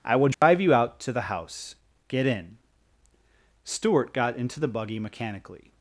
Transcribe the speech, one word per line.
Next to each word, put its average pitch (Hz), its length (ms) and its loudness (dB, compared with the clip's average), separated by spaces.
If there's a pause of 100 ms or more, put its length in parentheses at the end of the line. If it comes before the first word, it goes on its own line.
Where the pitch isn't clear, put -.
I 117 120 2
will 139 140 4
drive 165 340 4
you 180 120 4
out 120 280 2
to 127 120 -6
the 113 100 -4
house. 87 520 -10 (320)
Get 131 180 -2
in." 104 320 -4 (1080)
Stuart 180 480 0
got 120 240 0
into 123 240 -6
the 151 80 -2
buggy 110 320 -6
mechanically. 107 800 -12